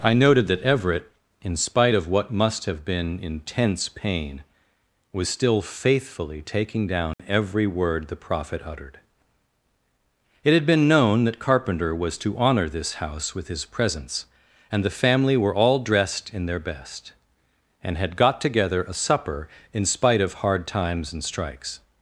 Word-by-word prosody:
I 115 +1 +5
noted 130 -3 +7
that 90 0 0
Everett, 105 -11 +1 0.3
in 85 - -5
spite 120 +8 +4
of 95 -6 +1
what 100 +6 0
must 110 +2 0
have 80 -6 -6
been 90 -1 -3
intense 90 +5 -2
pain, 80 -8 -5 0.7
was 90 -3 -3
still 115 +1 +2
faithfully 130 - -2
taking 105 +6 -3
down 85 -2 -4
every 105 +1 +1
word 85 -4 -2
the - - -9
prophet - - -6
uttered. 70 -1 -14 1.4
It 150 +2 +6
had 165 -2 +4
been 155 -3 +6
known 120 -7 +5
that 115 0 -1
Carpenter 100 - +1
was 85 -1 -3
to 105 0 -4
honor 120 -9 +3
this 80 0 -5
house 75 0 -6
with - - -9
his - - -6
presence, 75 -6 -3 0.4
and 100 -2 -1
the 100 - +1
family 135 +1 +4
were 100 -5 +1
all 125 +6 +5
dressed 100 -7 0
in 90 - -6
their 85 +1 -3
best, 80 -5 -11 0.7
and - - -5
had - - -4
got - - +4
together 90 -1 +1
a 90 - -11
supper, 75 -3 -1 0.3
in 105 -3 -1
spite 115 +2 +4
of 95 -1 -1
hard 95 -4 -1
times 85 -4 -3
and 80 -2 -8
strikes. - - -6
100 Hz, 160 wpm, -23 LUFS, 85-115 Hz, 1.4 s, noted